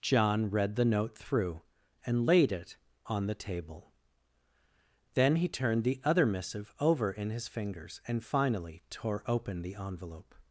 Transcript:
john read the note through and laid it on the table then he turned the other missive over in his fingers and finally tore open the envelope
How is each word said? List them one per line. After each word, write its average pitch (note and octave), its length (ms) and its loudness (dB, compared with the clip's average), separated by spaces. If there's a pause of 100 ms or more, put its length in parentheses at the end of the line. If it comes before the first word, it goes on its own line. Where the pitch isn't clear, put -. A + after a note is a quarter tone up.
john A2 480 4
read G2+ 260 0
the A#2+ 100 4
note A2 320 2
through F2+ 440 -2 (440)
and A#2+ 220 0
laid D#3+ 260 6
it F2 260 -8 (280)
on G2+ 220 -2
the G#2+ 80 -2
table E2+ 560 -8 (1200)
then C3+ 200 4
he E3+ 140 2
turned A2+ 340 0
the C3 200 0
other E3 220 4
missive G#2 540 -4
over C#3+ 320 2
in G#2 180 -4
his A2+ 180 -6
fingers - 600 -8
and A#2 160 -2
finally A2 680 -2
tore G#2 360 -4
open G#2+ 360 -2
the F#2 120 -8
envelope F#2 600 -10 (160)